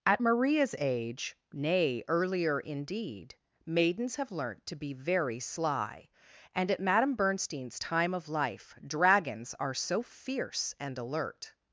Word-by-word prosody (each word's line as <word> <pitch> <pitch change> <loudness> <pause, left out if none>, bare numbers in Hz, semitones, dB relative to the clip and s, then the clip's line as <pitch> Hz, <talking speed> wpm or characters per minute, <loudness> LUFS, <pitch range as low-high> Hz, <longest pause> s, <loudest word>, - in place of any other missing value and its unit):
At 200 +5 +6
Maria's 255 +4 +4
age, 125 -3 -2 0.2
nay, 150 -4 +2
earlier 170 -3 +2
indeed, 145 - -7 0.3
maidens 170 +9 +2
have 275 -5 -4
learnt 130 - -5
to - - -6
be 145 -1 -6
very 135 -3 0
sly, 150 +2 -2 0.5
and 185 +2 +1
at 195 - +2
Madame 225 +9 +4
Bernstein's 190 - -1
time 170 +2 +1
of 175 -3 -5
life 150 -2 -3
dragons 150 - +4
are 135 - -2
so 175 - 0
fierce 260 +1 -3
and 140 -2 -6
alert. 140 +6 -5
165 Hz, 135 wpm, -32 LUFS, 140-195 Hz, 0.5 s, At